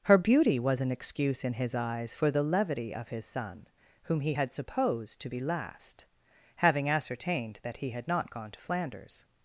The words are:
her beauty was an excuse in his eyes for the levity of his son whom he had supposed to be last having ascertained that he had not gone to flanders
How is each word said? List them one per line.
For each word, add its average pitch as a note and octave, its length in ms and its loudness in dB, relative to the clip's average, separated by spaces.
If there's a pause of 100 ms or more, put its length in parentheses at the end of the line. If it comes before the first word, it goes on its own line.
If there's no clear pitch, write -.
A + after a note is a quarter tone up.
her G3+ 140 10
beauty A3 420 6
was B2+ 220 2
an C3 100 2
excuse C#3 520 -2
in B2 100 -2
his A#2 200 -2
eyes A#2 400 -4
for D3+ 160 2
the C#3+ 140 2
levity D3+ 520 -2
of A#2 140 -8
his A2+ 180 -4
son G2+ 400 -6 (380)
whom D#3+ 160 0
he C#3+ 140 0
had C#3 200 0
supposed C#3 720 -2
to B2+ 80 -8
be B2 120 -6
last C#3+ 680 -6 (500)
having C#3+ 320 4
ascertained C#3 760 -2
that A#2+ 160 -8
he C3+ 120 -4
had A#2+ 180 -8
not E3+ 220 -2
gone G#2+ 220 -12
to - 80 -18
flanders - 680 -6 (180)